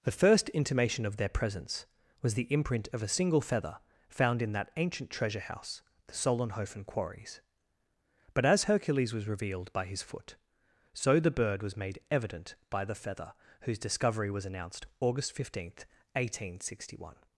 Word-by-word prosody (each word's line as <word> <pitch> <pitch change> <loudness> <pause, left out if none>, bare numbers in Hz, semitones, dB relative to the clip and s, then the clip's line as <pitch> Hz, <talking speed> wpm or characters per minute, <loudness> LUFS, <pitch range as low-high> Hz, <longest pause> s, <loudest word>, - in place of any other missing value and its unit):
The - - -1
first 205 +3 +8
intimation 125 -5 +2
of 105 0 -3
their 100 - 0
presence 100 -4 -3 0.4
was 120 - +3
the 125 +4 -2
imprint 135 -7 +1
of 125 -3 -4
a 105 - +2
single 175 -5 +5
feather - - -2 0.3
found 120 -2 +3
in 110 -3 -1
that 100 -1 -3
ancient 165 -5 -1
treasure 110 -2 -1
house, - - -8 0.2
the - - -19
Solenhofen 110 -4 -1
quarries; 95 - -6 0.9
but 130 - +3
as 200 +5 +8
Hercules 150 - +3
was 105 -2 -4
revealed 95 -4 -4
by 95 - 0
his 95 0 -5
foot, - - -12 0.6
so 135 +4 +6
the 165 -3 +4
bird 105 -4 +1
was 100 -2 -5
made 95 -1 -6
evident 125 -7 -2 0.2
by - - -1
the - - -5
feather - - -8 0.3
whose 115 - -2
discovery 110 0 +1
was 100 0 -4
announced 95 -2 -8
August 125 +2 +1
fifteenth, 100 -10 -8 0.3
eighteen 110 -8 -2
sixty - - -7
one. - - -14
115 Hz, 165 wpm, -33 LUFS, 100-135 Hz, 0.9 s, first